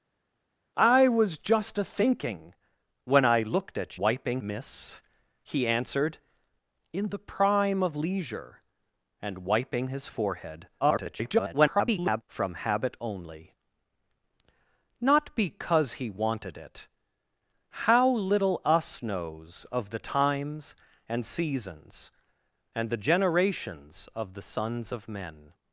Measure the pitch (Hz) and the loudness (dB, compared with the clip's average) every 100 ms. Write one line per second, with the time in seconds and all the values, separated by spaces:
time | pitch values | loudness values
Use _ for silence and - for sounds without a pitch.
0 | _ _ _ _ _ _ _ - 220 262 | _ _ _ _ _ _ _ 2 6 8
1 | 262 233 208 160 - 220 202 - 196 - | 6 6 2 0 2 2 2 -4 -4 2
2 | 254 247 127 87 80 - _ _ _ _ | 2 2 -2 -6 -12 -20 _ _ _ _
3 | - 135 127 117 110 175 - - 90 - | 4 4 6 4 2 -2 -2 -8 -8 0
4 | 101 120 - 127 104 104 - - - - | 0 0 -4 -4 -4 -6 -6 -10 -10 -14
5 | _ _ _ _ - 143 117 117 120 139 | _ _ _ _ -6 0 2 0 0 0
6 | 156 - _ _ _ _ _ _ _ 180 | -2 -4 _ _ _ _ _ _ _ -6
7 | 202 202 - - 196 202 202 196 180 147 | -4 -6 -10 2 4 4 2 0 0 0
8 | 165 196 135 101 62 - _ _ _ _ | -2 -2 -4 -8 -12 -20 _ _ _ _
9 | _ _ 104 92 90 110 131 123 127 135 | _ _ -8 -6 2 2 2 -4 -2 -6
10 | - - 104 95 82 80 - _ 143 - | -8 -2 -2 -2 -8 -12 -18 _ 0 0
11 | 87 - 117 220 190 147 147 202 220 185 | -4 -6 -2 0 0 4 4 4 0 0
12 | 175 110 _ - 98 87 113 107 120 - | 0 -2 _ -4 -4 -2 -2 0 -2 -4
13 | 117 98 82 80 80 _ _ _ _ _ | -8 -6 -10 -14 -18 _ _ _ _ _
14 | _ _ _ _ _ _ _ _ _ _ | _ _ _ _ _ _ _ _ _ _
15 | 247 294 - - 185 _ - 165 135 - | 2 2 0 -2 -2 _ 2 2 2 -4
16 | 120 98 110 113 92 80 76 - - _ | -6 0 0 0 -6 -12 -16 -18 -20 _
17 | _ _ _ _ _ _ _ - - 240 | _ _ _ _ _ _ _ -2 4 6
18 | 262 240 190 202 196 180 - 165 - - | 6 2 2 2 2 0 2 2 2 -6
19 | 117 95 82 80 80 - - 123 98 110 | -4 -2 -4 -8 -14 -16 -4 -4 -4 -8
20 | - 139 143 139 143 151 - - _ _ | -2 2 2 0 -4 -8 -12 -20 _ _
21 | - 117 117 - 165 135 95 76 - - | -4 -4 -2 -2 -2 -2 -4 -12 -16 -14
22 | - _ _ _ _ _ _ 117 113 113 | -14 _ _ _ _ _ _ -4 -2 -2
23 | 101 180 190 165 196 - - 78 71 - | 2 2 4 2 0 -2 -8 -12 -14 -14
24 | - 113 98 95 - - 110 120 113 120 | -12 -8 -8 -8 -8 -4 -2 -4 -6 -8
25 | - 104 87 78 73 _ _ | -8 -8 -8 -12 -20 _ _